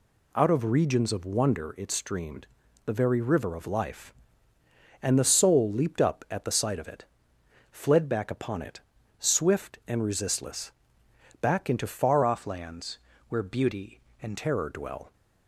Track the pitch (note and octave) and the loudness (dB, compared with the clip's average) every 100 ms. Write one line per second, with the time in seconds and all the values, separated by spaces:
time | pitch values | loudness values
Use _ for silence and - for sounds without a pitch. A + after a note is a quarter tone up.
0 | _ _ _ - D#3+ D#3 A2+ B2+ D#3+ B2 | _ _ _ 2 2 2 2 2 4 2
1 | A#2 G2+ F2+ G2+ C3+ G#2 D#2+ F2 G2+ - | 2 -2 -4 0 2 0 -4 -10 -6 -6
2 | - F#2+ D#2+ - - _ _ _ - G#2+ | -4 -6 -6 -12 -18 _ _ _ -6 0
3 | B2+ B2 A#2 D#3+ G#2+ E2 E2 G#2 E2 - | 2 2 2 0 0 -6 -4 -4 -4 -8
4 | - - _ _ _ _ _ _ _ _ | -20 -20 _ _ _ _ _ _ _ _
5 | C3+ C3 B2+ - F#3+ D#3 G#2+ G#2 E3 - | 2 4 4 4 6 6 4 0 -2 2
6 | A#2+ - - G#2 - - A2 F#2+ - - | 0 0 -10 -8 -4 -2 -2 -6 -10 -16
7 | - _ _ _ _ _ _ - - D#3 | -20 _ _ _ _ _ _ -6 4 4
8 | D3+ A2+ G#2 - - G2 C#2+ - _ _ | 4 -4 -4 -8 -6 -6 -8 -14 _ _
9 | _ _ - - E3 G3 - - - A#2 | _ _ 0 2 2 2 -2 -18 -4 -2
10 | G#2+ G2 G2 - - - - _ _ _ | 0 -2 -4 -4 -6 -12 -14 _ _ _
11 | _ _ - - A#2 F#3 - A#2+ G#2+ - | _ _ -20 -4 0 0 0 -2 -4 0
12 | B2+ D3 A#2+ A#2 G#2 F2+ E2+ E2+ - - | 4 4 4 0 -6 -10 -10 -12 -12 -14
13 | _ _ _ A#2 F#2+ A#2+ C3 G2+ G2+ - | _ _ _ -4 -4 0 0 -2 -12 -20
14 | _ _ A2+ G2+ D#3 B2 D2+ - C2+ C2+ | _ _ -10 -6 -2 -2 -4 -8 -10 -10
15 | - _ _ _ | -12 _ _ _